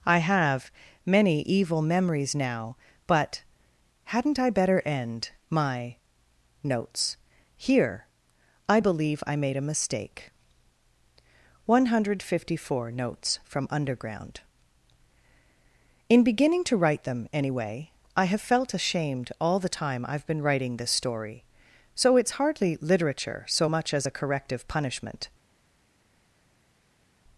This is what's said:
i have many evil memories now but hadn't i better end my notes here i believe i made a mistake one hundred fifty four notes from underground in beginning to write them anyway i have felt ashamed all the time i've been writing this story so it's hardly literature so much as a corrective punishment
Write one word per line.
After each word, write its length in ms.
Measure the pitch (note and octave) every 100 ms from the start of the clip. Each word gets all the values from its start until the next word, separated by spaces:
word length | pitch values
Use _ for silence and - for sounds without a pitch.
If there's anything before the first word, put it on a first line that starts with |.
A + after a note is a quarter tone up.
i 120 | - F3
have 540 | E3 G3 D3+ C3 - - - _
many 360 | - G3 G3+ D3+
evil 400 | - F#3+ F3 D#3+
memories 540 | D#3 F3 F3+ D3+ C#3
now 400 | D3 B2+ A#2 A2+ - _ _ -
but 360 | D#3+ C#3+ - _ _ _ _ _ _
hadn't 340 | - A3+ D4 C4
i 100 | B3+
better 320 | G3 F#3 F#3+
end 460 | D3 C#3 A#2 A2+ - - _
my 480 | D#3+ C#3+ B2 A#2+ A#2+ _ _ _ _ _ _
notes 540 | C#3+ B2 - - - - _ _ _ _
here 500 | - C4 B2+ F#2+ - _ _ _ _ _ -
i 120 | G#3+
believe 440 | G#3 E3 D3+ D3 -
i 100 | D3
made 200 | C#3 C3+
a 60 |
mistake 680 | C#3+ D3+ - A2+ G2 - - _ _ _ _ _ _ _ _ _ _ _ _ _ -
one 200 | A#3+ B3+
hundred 340 | A3+ G#3 G3
fifty 380 | - E3+ - E3
four 320 | - C3 A#2
notes 480 | B2 A#2+ - - - -
from 220 | C#3+ C3+
underground 720 | D3 C#3+ A#2+ A2+ G2+ - - _ _ _ _ _ _ _ _ _ _ _ _ _ _ _ _ _
in 160 | A#3
beginning 400 | B3 G#3+ D4 F4+
to 120 | F4 A3
write 280 | E3 D3+
them 240 | - B2 A2
anyway 560 | D3+ C3+ B2+ G#2+ A#2 D#3 _ _ -
i 80 |
have 180 | F#3 G#3
felt 320 | - B3 C4
ashamed 560 | F3+ - F3+ D3+ B2+ B2 -
all 200 | E3 F#3+
the 80 | F3+
time 380 | - D3+ B2 B2
i've 180 | C#3+ -
been 160 | D#3
writing 360 | D3 C#3 B2+ A#2+
this 140 | B2
story 520 | - C3 A2+ G#2+ A#2+ _ _ _ - _
so 220 | - B3+ B3+
it's 160 | -
hardly 460 | - D4 D4+ F#3 D3+
literature 640 | D3+ F#3 D#3+ - - - -
so 200 | -
much 300 | D#3 D#3+ -
as 120 | D3
a 60 | C3+
corrective 560 | - C#3 C#3 - B2 -
punishment 600 | D#3 C#3 - A2+ - - _ _ _ _ _ _ _ _ _ _ _ _ _ _ _ _ _ _ _ _